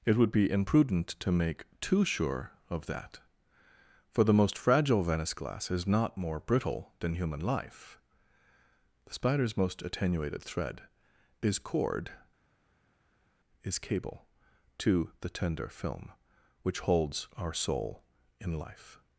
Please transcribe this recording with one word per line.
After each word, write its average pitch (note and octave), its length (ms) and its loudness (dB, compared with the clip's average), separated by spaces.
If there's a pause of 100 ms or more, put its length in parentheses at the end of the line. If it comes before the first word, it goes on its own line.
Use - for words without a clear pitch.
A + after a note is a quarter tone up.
It A2 140 4
would A2+ 140 6
be G#2 180 4
imprudent G2 600 2 (100)
to - 120 0
make E2+ 340 0 (140)
too G3 260 2
sure C2+ 480 -4 (180)
of E2 160 -6
that; - 320 -10 (880)
for - 140 2
the G#2+ 100 8
most G#2 240 6
fragile B2+ 460 4
Venice D#2+ 320 -2
glass A1 340 -8
is F2+ 160 -2
not G2+ 320 0
more D#2+ 220 -4
brittle D2+ 640 -2
than E2+ 120 -2
human E2 300 -2
life: - 580 -6 (1080)
"The - 60 -16
spider's B2+ 440 0
most F#2 260 0
attenuated E2+ 580 -2
thread - 420 -6 (580)
Is G#2 180 0
cord, - 540 -4 (1500)
is - 160 -6
cable, - 480 -6 (520)
to F2+ 420 2
the - 80 -8
tender D2 400 -4
film - 420 -8 (520)
Which - 180 -2
holds D#2+ 560 0
our E2+ 160 -6
soul A1 500 -4 (380)
in E2 180 -4
life." - 420 -14 (200)